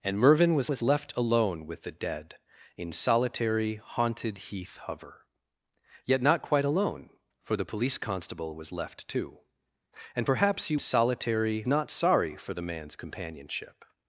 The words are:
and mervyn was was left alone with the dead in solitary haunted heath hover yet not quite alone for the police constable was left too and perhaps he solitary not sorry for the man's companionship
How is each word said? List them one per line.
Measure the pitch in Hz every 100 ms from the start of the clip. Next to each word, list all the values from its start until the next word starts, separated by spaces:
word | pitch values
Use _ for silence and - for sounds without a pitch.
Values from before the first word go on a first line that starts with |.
and | 98 98
mervyn | 127 151 170
was | 156 127
was | 135
left | - 143 - -
alone | 117 117 107 82 78
with | 82
the | 90
dead | 80 87 78 78 - _ - - -
in | 85
solitary | - - 117 123 - 113 110 110 107
haunted | - - 117 113 113 101
heath | - 98 87 -
hover | - 78 73 - _ _ _ _ _ _ _ -
yet | - 131
not | 131 165
quite | - 147
alone | 139 165 196 71 65 _ _ _
for | - 101
the |
police | 92 104 123 -
constable | 113 95 - 85 80
was | 78 80
left | 87 80 - -
too | 127 78 71 _ _ _ _ _ - - -
and |
perhaps | 117 123 202 196 -
he | 151
solitary | - 123 120 123 - 110 110 107 110
not | 143 -
sorry | - 170 147 82 76
for | -
the | 87
man's | 87 82 76 -
companionship | 78 82 85 78 71 - - _ - _